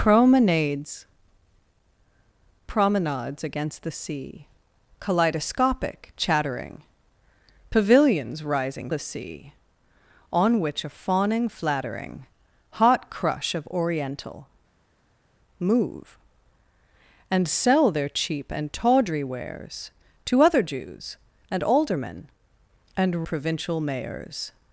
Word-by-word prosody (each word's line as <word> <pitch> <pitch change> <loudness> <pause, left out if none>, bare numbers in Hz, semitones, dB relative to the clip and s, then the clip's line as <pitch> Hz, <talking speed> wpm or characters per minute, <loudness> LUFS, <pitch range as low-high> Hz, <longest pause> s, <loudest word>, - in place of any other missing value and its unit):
PROMENADES. 210 - +5 1.6
Promenades 160 - 0
against 150 -1 -6
the 165 - -5
sea, 145 0 -9 0.5
Kaleidoscopic, 180 +9 0
chattering! - - -1 0.9
Pavilions 215 - +4
rising 135 -1 -3
the 155 -3 -2
sea, - - -10 0.8
On 215 +6 +4
which 150 -1 -3
a - - -6
fawning 200 - 0
flattering 140 - -5 0.5
Hot 235 +3 +4
crush 160 -1 -2
of 160 - -7
oriental:: 165 -6 -4 1.1
move, 215 +7 -1 1.1
And 185 -2 +2
sell 250 - +5
their 145 -2 -2
cheap 145 -3 -3
and 150 -1 -6
tawdry 235 - +3
wares, 130 -2 -9 0.3
To 255 +3 +5
other 310 -7 +6
Jews, 135 -6 -9 0.3
and 185 - -2
aldermen, 285 +7 0 0.7
And 175 -3 0
provincial 160 +1 -3
mayors. 140 -4 -6
170 Hz, 85 wpm, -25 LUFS, 150-220 Hz, 1.6 s, other